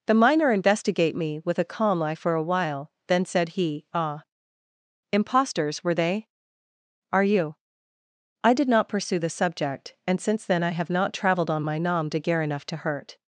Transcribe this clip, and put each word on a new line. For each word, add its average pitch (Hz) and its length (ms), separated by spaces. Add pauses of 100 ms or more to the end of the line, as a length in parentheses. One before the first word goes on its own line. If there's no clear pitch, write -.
The 220 60
miner 269 380
investigate 196 640
me 156 300
with 170 140
a 175 40
calm 190 380
eye 156 140
for 165 180
a 160 100
while; 156 480 (160)
then 180 180
said 175 240
he, 160 440
"Ah! 156 300 (880)
impostors, 208 720
were 175 100
they? 170 340 (840)
Are 190 120
you?" 190 320 (880)
I 233 100
did 262 140
not 226 220
pursue 196 300
the 165 100
subject, 156 680 (120)
and 185 120
since 214 260
then 175 180
I 170 80
have 170 180
not 180 240
travelled 180 360
on 156 140
my 151 140
'nom 170 320
de 156 100
guerre' 165 220
enough 147 260
to 165 100
hurt. 143 400 (180)